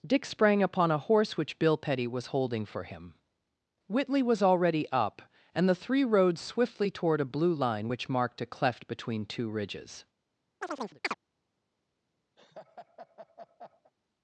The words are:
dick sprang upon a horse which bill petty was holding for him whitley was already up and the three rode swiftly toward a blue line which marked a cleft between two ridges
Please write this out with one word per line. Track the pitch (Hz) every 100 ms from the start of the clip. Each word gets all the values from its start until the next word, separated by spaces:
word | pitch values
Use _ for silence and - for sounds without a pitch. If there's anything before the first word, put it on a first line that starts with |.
dick | 156 269
sprang | - - 214 202
upon | 190 190 170
a | 151
horse | - 220 214 -
which | 147 -
bill | 156 156
petty | 151 127 120
was | 123 -
holding | 139 131 117
for | 104 101
him | 87 87 87 _ _ _ _ _ _ _ _
whitley | 220 277 277
was | 240 220
already | 196 180 175 156 -
up | 131 104 - - _ _
and | - 185
the |
three | 180 - 269
rode | 262 208 185 165
swiftly | - - 240 - 202
toward | - 170 151
a |
blue | 135 143 175
line | 160 127 107 110
which | 123 -
marked | 127 120 -
a | 120
cleft | - 135 - -
between | 117 - 110
two | 104 - 113
ridges | 107 101 78 - - - _ _ _ _ _ 359 285 226 143 403 - _ _ _ _ _ _ _ _ _ _ _ _ _ - - - - - - - 214 - 220 _ - _ _ _ _ _